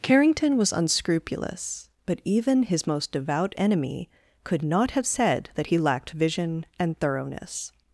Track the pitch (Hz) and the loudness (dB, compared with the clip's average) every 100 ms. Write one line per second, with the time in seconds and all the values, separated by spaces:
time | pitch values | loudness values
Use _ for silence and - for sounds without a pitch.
0 | - 269 302 302 302 269 202 170 165 - | 6 6 6 4 2 4 2 2 0 0
1 | - 165 - - - - - - - _ | 0 0 0 -6 -6 -8 -10 -10 -14 _
2 | - 170 - 214 233 262 226 165 - 147 | -6 -4 0 0 2 2 2 0 0 -2
3 | - 143 139 147 196 - 202 185 135 - | -2 -4 -2 -2 -2 0 2 2 0 -6
4 | 175 _ _ _ - 165 151 175 254 277 | -12 _ _ _ -4 -2 0 0 2 0
5 | 247 - 226 127 - - 151 170 151 131 | -2 0 2 0 -2 -6 0 2 2 0
6 | - 156 160 160 170 165 160 - 170 160 | -4 -2 0 0 -4 -4 -8 -4 -4 0
7 | 151 135 135 135 - - - _ _ | -2 -2 -6 -10 -10 -12 -12 _ _